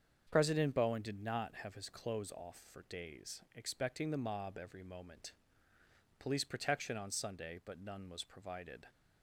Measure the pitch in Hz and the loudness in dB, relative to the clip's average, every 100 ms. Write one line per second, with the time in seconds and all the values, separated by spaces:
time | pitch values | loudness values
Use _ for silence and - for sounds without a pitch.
0 | _ _ - 160 151 156 151 127 117 113 | _ _ 6 8 8 6 6 8 6 6
1 | 107 101 107 117 107 - 104 101 98 - | 0 -2 0 2 0 -6 -8 -8 -10 -4
2 | 117 113 98 - 87 - - - - 90 | 0 0 -2 -6 -10 -12 -16 -18 -8 -6
3 | 85 67 - - - - - - 127 - | -6 -8 -10 -12 -12 -8 -6 0 -2 0
4 | 156 147 113 104 98 95 90 95 92 90 | 0 2 2 0 -2 -6 -8 -10 -10 -10
5 | 90 76 - - _ _ _ - - - | -10 -12 -14 -16 _ _ _ -20 -20 -20
6 | _ _ - 139 - - - 143 - 113 | _ _ 0 0 0 0 2 2 2 -2
7 | 98 - 110 92 82 87 - 85 101 98 | -2 -2 -2 -4 -6 -8 -8 -8 -6 -6
8 | 95 85 - - 98 90 85 62 - _ | -6 -8 -8 -8 -6 -6 -6 -12 -14 _
9 | _ _ | _ _